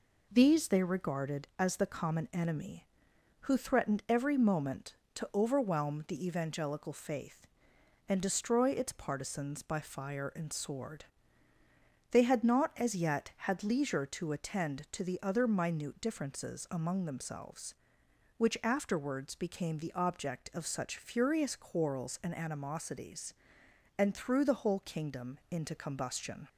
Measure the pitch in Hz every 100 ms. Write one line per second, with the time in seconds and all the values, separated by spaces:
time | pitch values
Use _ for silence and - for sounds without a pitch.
0 | _ _ _ 208 269 320 - 190 180 185
1 | - 135 139 143 - - 185 - 196 -
2 | 165 160 170 175 170 151 190 170 _ _
3 | _ _ _ _ - 262 - 247 - 208
4 | - 240 269 285 214 180 139 - - _
5 | _ - - 202 233 277 214 156 147 151
6 | 151 143 180 170 160 151 147 151 - 147
7 | - 143 123 - - _ _ _ _ _
8 | - 196 185 - - 233 254 - 254 -
9 | - 135 135 - 143 143 - 156 - -
10 | 135 143 139 160 156 - - 139 123 156
11 | - _ _ _ _ _ _ _ _ _
12 | _ 240 240 254 233 247 320 - 247 190
13 | 165 143 - - - 185 208 247 285 160
14 | 139 - 165 147 - 202 160 139 - -
15 | 180 180 196 202 247 202 170 160 147 -
16 | 226 - 139 - 123 120 - 170 165 190
17 | 170 123 - - - - - - _ _
18 | _ _ _ _ 226 - 226 277 - 175
19 | 143 135 139 - 170 - 170 160 165 185
20 | 180 175 147 127 - - 156 - - -
21 | - 233 254 320 277 - - 175 151 135
22 | 123 - 175 165 165 147 139 160 - 135
23 | - - - - _ - - _ _ -
24 | 202 - - 254 285 226 214 196 - -
25 | 151 135 123 135 _ 175 147 156 156 135
26 | 127 - - - 151